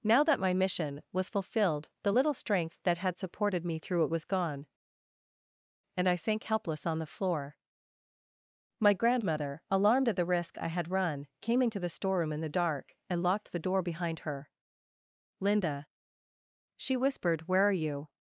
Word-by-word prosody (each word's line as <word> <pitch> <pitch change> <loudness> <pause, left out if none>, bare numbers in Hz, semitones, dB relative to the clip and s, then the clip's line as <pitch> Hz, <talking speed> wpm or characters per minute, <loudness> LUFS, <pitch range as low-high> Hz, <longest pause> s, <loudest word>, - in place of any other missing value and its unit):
Now 230 +6 +6
that 300 -2 +3
my 185 -1 +2
mission 175 -6 0
was 185 0 0
fulfilled, 190 -6 0
the 200 - +2
little 270 +8 +4
strength 180 -9 -1
that 175 -2 +2
had 185 -2 -1
supported 190 -1 -1
me 165 -2 -1
through 170 0 0
it - - -5
was 165 -1 -1
gone, 165 -7 -2 1.3
and 180 0 +2
I 180 - +4
sank 215 +6 -1
helpless 220 -9 -2
on 160 -1 0
the 160 - -4
floor. 155 -6 -3 1.2
My 205 -1 +7
grandmother, 170 - 0
alarmed 215 +7 +4
at 215 - 0
the 175 -2 +1
risk 175 -1 -1
I - - -3
had 170 +1 -3
run, 165 -7 0
came 235 +3 +2
into 230 -5 +1
the 175 -1 -2
storeroom 175 -3 0
in 150 - -4
the 160 - -3
dark, 160 -3 -1
and 175 -1 -1
locked 190 +4 0
the 175 - -2
door 185 +2 +1
behind 170 -1 -3
her. 145 -2 -6 0.9
"Linda," 175 -8 +1 0.9
she 260 - 0
whispered, 175 - 0
"where 185 +1 +4
are 200 -2 +4
you?" 150 -1 -3
180 Hz, 170 wpm, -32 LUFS, 160-200 Hz, 1.3 s, My